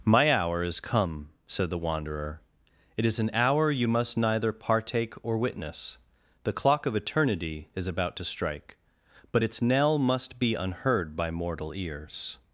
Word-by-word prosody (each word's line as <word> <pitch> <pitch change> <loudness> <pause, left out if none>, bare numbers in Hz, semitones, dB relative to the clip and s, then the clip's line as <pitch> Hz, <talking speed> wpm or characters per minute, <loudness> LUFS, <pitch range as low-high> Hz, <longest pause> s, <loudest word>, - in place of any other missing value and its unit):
'My 115 +7 +7
hour 85 -5 +1
is 85 -1 0
come,' 80 - -1 0.2
said - - -1
the 90 - -3
Wanderer, 75 -2 -4 0.6
'it 110 - +1
is 115 0 +2
an 110 0 +1
hour 140 +7 +4
you 125 -5 +1
must 120 +1 +1
neither 110 -1 +2
partake 115 +1 0
or 115 0 -1
witness, 125 +3 -3 0.4
the - - -1
clock 145 +1 +3
of 130 - -1
eternity 90 - 0
is 95 -1 -3
about 90 -1 -2
to - - -6
strike, - - -5 0.5
but 120 -1 +3
its 115 0 0
knell 140 +5 +4
must 130 -1 0
be 120 -3 +2
unheard 90 -4 -1
by 85 -1 0
mortal 85 -2 -5
ears!' 80 -6 -4
110 Hz, 165 wpm, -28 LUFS, 85-120 Hz, 0.6 s, My